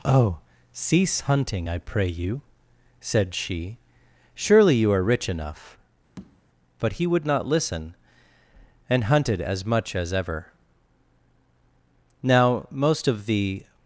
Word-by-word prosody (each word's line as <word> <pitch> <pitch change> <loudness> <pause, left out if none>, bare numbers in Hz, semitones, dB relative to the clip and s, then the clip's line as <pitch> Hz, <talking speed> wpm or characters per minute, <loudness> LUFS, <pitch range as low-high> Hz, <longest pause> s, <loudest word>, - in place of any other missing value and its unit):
'Oh, 125 -10 +4 0.4
cease 165 - +2
hunting, 130 -11 -1
I 85 +1 -4
pray 95 +2 -3
you!' 90 +10 -5 0.6
said 95 -4 0
she. 90 +5 -5 0.6
'Surely 205 -8 +6
you 110 -2 +3
are 95 -2 +2
rich 120 +3 +1
enough'; 80 -4 -9 1.0
but 110 - -1
he 175 - -2
would 175 -3 0
not 140 -3 0
listen, 90 - -2 0.9
and 125 -2 +2
hunted 130 -7 +2
as 95 +2 -4
much 115 -1 -1
as 90 0 -4
ever. 85 -4 -4 1.7
Now 125 -2 +4
most 145 +2 +1
of 105 -6 -1
the 100 -3 -2
110 Hz, 120 wpm, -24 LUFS, 90-140 Hz, 1.7 s, Surely